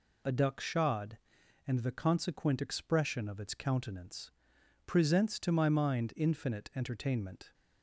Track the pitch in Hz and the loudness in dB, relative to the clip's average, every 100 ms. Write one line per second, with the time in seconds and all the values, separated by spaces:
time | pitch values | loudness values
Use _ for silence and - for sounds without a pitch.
0 | _ _ 139 127 139 - - 170 156 110 | _ _ -4 0 0 0 -4 0 0 0
1 | 104 110 _ _ _ _ - 127 123 - | -6 -12 _ _ _ _ -2 0 0 0
2 | 160 170 - - 151 131 139 - - 160 | 2 2 -2 -2 0 0 -2 -6 0 0
3 | 147 127 104 101 104 - 143 131 117 92 | 0 -4 -6 -6 -10 -6 0 0 -2 -10
4 | 90 - - _ _ _ _ _ - 175 | -12 -14 -16 _ _ _ _ _ 0 2
5 | 151 175 214 - - 165 156 151 147 127 | 4 4 2 0 0 2 4 4 2 2
6 | 117 - 156 156 135 107 - 135 123 117 | -2 0 0 2 -2 -4 -6 -6 -4 -2
7 | 139 123 95 95 - _ _ _ | 0 0 -2 -10 -18 _ _ _